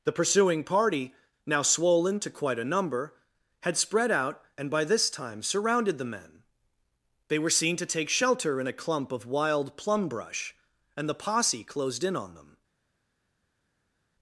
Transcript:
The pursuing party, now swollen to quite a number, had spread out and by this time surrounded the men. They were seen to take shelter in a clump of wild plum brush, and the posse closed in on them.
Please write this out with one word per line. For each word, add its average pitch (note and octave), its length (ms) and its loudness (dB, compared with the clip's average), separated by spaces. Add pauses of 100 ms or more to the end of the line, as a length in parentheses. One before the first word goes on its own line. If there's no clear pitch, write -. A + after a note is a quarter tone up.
The D3+ 80 2
pursuing E3+ 520 4
party, E3+ 500 2 (320)
now D3 160 2
swollen F3 600 4
to D#3+ 100 -8
quite C3 260 -2
a A#2 80 -4
number, D3+ 480 -2 (480)
had F3 160 -2
spread A3+ 320 0
out C#3+ 320 0 (160)
and C#3 140 -6
by D#3 120 2
this C#3+ 280 2
time A2 320 -10
surrounded G#3 560 0
the C3 60 -4
men. F2 360 -12 (840)
They D3+ 100 0
were D#3 140 0
seen E3 240 2
to E3+ 100 -4
take D#3+ 240 -4
shelter A#3+ 500 2
in C3 80 -2
a B2 60 -4
clump D3 380 -2
of A#2 160 -6
wild C#3+ 500 0
plum G#3 320 0
brush, G2+ 460 -8 (420)
and D3+ 100 -4
the D3+ 80 -4
posse G#3+ 480 0
closed C3+ 400 -4
in F#3 120 0
on G2 180 -6
them. D2 240 -20 (1600)